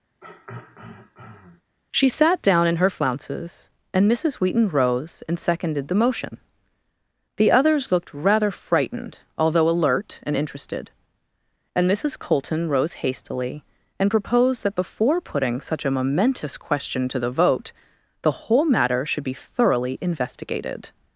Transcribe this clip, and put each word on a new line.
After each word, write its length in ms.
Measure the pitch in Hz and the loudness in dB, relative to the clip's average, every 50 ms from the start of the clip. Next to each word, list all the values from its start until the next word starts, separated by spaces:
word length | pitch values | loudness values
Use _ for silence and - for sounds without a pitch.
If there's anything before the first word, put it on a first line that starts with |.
| _ _ _ _ - - - - _ - 117 120 - - _ - 117 113 - - - _ _ - 110 - 110 101 92 - - _ _ _ _ _ _ _ | _ _ _ _ -20 -20 -20 -20 _ -16 -16 -16 -16 -18 _ -20 -20 -18 -18 -20 -20 _ _ -20 -20 -20 -20 -20 -20 -20 -20 _ _ _ _ _ _ _
She 180 | - - 277 | -2 2 2
sat 360 | 262 - - 302 320 370 359 | 2 4 4 4 4 4 2
down 240 | - 202 180 170 175 | 2 2 4 4 4
in 100 | 170 170 | 2 2
her 140 | 160 180 196 | 2 0 0
flounces, 800 | - - 151 131 123 - - - 143 139 165 175 - - - _ _ _ _ _ - | 0 0 -2 -2 -2 -4 -8 -8 -8 -8 -8 -10 -14 -18 -20 _ _ _ _ _ 0
and 120 | 185 202 | 2 4
Missus 320 | 208 240 - - 302 - - | 4 2 0 -2 -4 -2 0
Wheaton 300 | 190 185 - 226 226 190 | -2 0 2 2 0 2
rose 540 | 151 143 127 127 123 123 151 165 - - - | 2 2 2 2 2 0 -4 -8 -14 -16 -6
and 120 | - 175 - | -6 -6 -2
seconded 500 | - - 170 - - 165 151 147 139 147 | 0 -2 0 0 -2 -2 -2 -4 -2 0
the 60 | 180 | 0
motion. 440 | 202 226 254 247 - - - - - _ _ _ _ _ _ _ _ _ _ _ _ _ _ _ _ _ _ _ - | 2 2 2 0 -4 -8 -10 -12 -16 _ _ _ _ _ _ _ _ _ _ _ _ _ _ _ _ _ _ _ 2
The 120 | 220 - | 4 6
others 400 | - 254 277 311 311 294 254 - | 6 6 4 4 2 0 0 0
looked 220 | 185 175 - - | -2 -2 -2 -6
rather 380 | - 143 151 190 214 214 214 208 | -12 -2 0 2 2 2 0 -2
frightened, 720 | 185 - - - 175 156 139 - - - - - - - _ _ _ - | -4 -6 -4 0 0 0 0 -2 -4 -8 -8 -10 -14 -16 _ _ _ 0
although 300 | 160 160 156 170 160 165 | 0 2 2 2 2 2
alert 520 | 165 175 165 139 127 196 - - - - - | 2 2 2 2 2 0 -2 -8 -16 -10 -6
and 120 | 147 151 | -2 -2
interested, 540 | - 156 143 - - - - - 73 - - _ _ _ _ _ _ _ _ _ _ _ _ _ _ _ _ _ | -2 -2 -4 -8 -14 -10 -8 -8 -10 -10 -12 _ _ _ _ _ _ _ _ _ _ _ _ _ _ _ _ _
and 120 | 175 180 | 0 2
Missus 300 | 180 196 - - 294 - | 2 0 0 -2 -6 -6
Colton 520 | - - - 160 139 - - 160 160 170 160 | -6 -2 0 0 0 0 -2 -4 -2 -2 0
rose 260 | 143 131 139 165 - | 0 0 0 -2 -4
hastily 680 | - - 135 127 - _ - 131 127 127 127 147 151 _ _ _ _ _ _ _ _ | -4 -4 -4 -4 -4 _ -8 -6 -6 -4 -6 -8 -10 _ _ _ _ _ _ _ _
and 120 | 196 202 | 0 2
proposed 540 | 226 214 - - 233 240 247 262 254 - - | 2 0 0 2 2 4 4 2 0 0 -4
that 100 | 202 - | -2 -2
before 460 | - 180 - - _ 220 254 320 359 | -2 -4 -4 -2 _ 2 2 2 0
putting 400 | - - - 143 135 123 120 127 | -4 -4 -4 -2 -2 0 -2 -4
such 240 | - - 160 147 - | -4 -4 -6 -2 -2
a 60 | 139 | -2
momentous 680 | 135 131 131 135 139 160 208 262 254 - - 143 - - | 0 0 0 0 2 2 2 2 0 -2 -6 -10 -10 -12
question 500 | - - 147 143 - - - 131 127 127 | -4 -4 -2 -2 -2 -4 -4 -2 -2 -2
to 100 | - 127 | -2 -2
the 120 | 123 123 | -2 0
vote, 420 | 127 151 175 165 131 - - - _ _ _ _ _ _ _ _ _ _ | 2 2 4 4 2 0 -4 -12 _ _ _ _ _ _ _ _ _ _
the 260 | - 160 139 - - - | 0 0 0 0 -2 2
whole 160 | 220 262 330 | 2 2 4
matter 420 | 330 233 147 123 127 123 127 151 | 4 2 2 2 2 2 0 -2
should 180 | - - 160 | -2 -4 -4
be 100 | 143 127 | -4 -4
thoroughly 640 | 131 - - _ _ - 247 190 131 123 123 127 131 - | -6 -6 -12 _ _ 2 4 4 4 2 0 -2 -4 -2
investigated. 880 | - 180 170 - 123 - - - - - - 73 71 65 52 50 - - _ _ _ _ _ | -2 -2 -2 -2 -4 -6 -4 -12 -8 -6 -4 -4 -4 -6 -8 -8 -12 -16 _ _ _ _ _